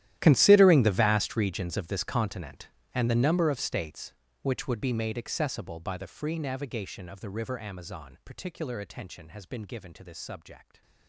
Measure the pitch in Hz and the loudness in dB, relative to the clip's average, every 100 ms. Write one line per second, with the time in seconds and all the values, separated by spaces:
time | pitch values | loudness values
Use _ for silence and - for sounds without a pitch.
0 | _ _ 160 139 - 202 190 151 107 95 | _ _ 6 8 8 10 10 8 6 4
1 | 107 107 - - 101 90 90 92 87 98 | 4 2 0 0 -2 -2 -4 -4 -4 -6
2 | - 127 107 98 85 - - _ _ 127 | -2 0 -2 -4 -10 -14 -20 _ _ -2
3 | 117 117 139 180 160 139 - 104 82 - | 2 2 2 2 0 -2 -4 -4 -6 -12
4 | - _ _ _ 139 131 - 117 131 113 | -18 _ _ _ -4 -2 -2 -2 0 -2
5 | 110 110 - - 147 - 92 82 85 92 | -2 -4 -6 -4 -4 -4 -8 -8 -6 -6
6 | 90 - 151 165 143 131 135 117 95 - | -8 -6 -4 -4 -4 -6 -6 -6 -8 -10
7 | 90 95 107 101 113 123 104 92 85 87 | -12 -10 -8 -6 -6 -6 -8 -10 -10 -10
8 | 69 - - - 180 - 139 113 101 - | -12 -18 -18 -12 -12 -8 -8 -6 -8 -12
9 | 95 - 82 107 92 123 98 - 87 80 | -12 -14 -14 -16 -10 -10 -8 -10 -12 -16
10 | 90 82 - 92 - 64 _ _ _ _ | -16 -14 -12 -12 -14 -20 _ _ _ _